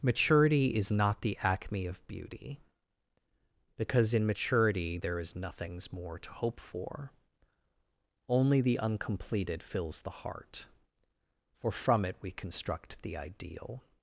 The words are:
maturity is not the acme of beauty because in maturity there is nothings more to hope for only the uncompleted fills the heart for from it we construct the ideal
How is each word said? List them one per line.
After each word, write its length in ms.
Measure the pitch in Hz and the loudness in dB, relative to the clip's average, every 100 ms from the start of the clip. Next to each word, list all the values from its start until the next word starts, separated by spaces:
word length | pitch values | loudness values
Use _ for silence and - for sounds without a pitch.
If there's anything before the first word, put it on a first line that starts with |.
maturity 720 | 127 - - 151 151 147 131 | 2 2 6 6 8 6 4
is 140 | 110 101 | 2 2
not 320 | 104 104 104 | 4 4 2
the 160 | 110 98 | -2 0
acme 420 | 95 92 - 98 | 0 0 -2 -4
of 200 | 90 90 - | -4 -8 -10
beauty 520 | 95 85 - - 143 - _ _ _ _ _ _ _ _ _ _ - | -10 -10 -12 -12 -14 -16 _ _ _ _ _ _ _ _ _ _ -6
because 360 | 113 123 110 | 2 4 6
in 120 | 113 | 4
maturity 720 | 107 104 - 123 110 98 85 | 2 0 2 6 6 4 -2
there 240 | 87 87 87 | -2 -2 -4
is 160 | 85 | -4
nothings 560 | 90 92 - 87 87 - | -6 -8 -6 -8 -8 -8
more 260 | 90 87 82 | -8 -8 -10
to 140 | - | -12
hope 280 | - 117 - | -4 -4 -4
for 520 | - 92 98 - 139 _ _ _ _ _ _ _ _ _ _ _ - | -12 -10 -8 -10 -12 _ _ _ _ _ _ _ _ _ _ _ 0
only 320 | 123 135 139 | 2 4 4
the 160 | 123 120 | 4 2
uncompleted 880 | 110 107 - 101 - 107 87 80 | 0 -2 -2 -4 -2 -2 -2 -4
fills 380 | - 98 80 - | -4 -4 -4 -6
the 80 | - | -8
heart 560 | - - - - - - _ _ _ _ _ _ _ _ _ | -8 -10 -10 -10 -12 -12 _ _ _ _ _ _ _ _ _
for 120 | 117 | -6
from 340 | - - 117 | -2 2 4
it 100 | 92 - | 2 -4
we 100 | 95 | -10
construct 680 | - 87 - - 82 - - | -8 -4 -2 -2 -6 -8 -12
the 160 | - 80 | -8 -8
ideal 680 | 73 101 82 - - 127 _ _ | -10 -10 -12 -10 -12 -14 _ _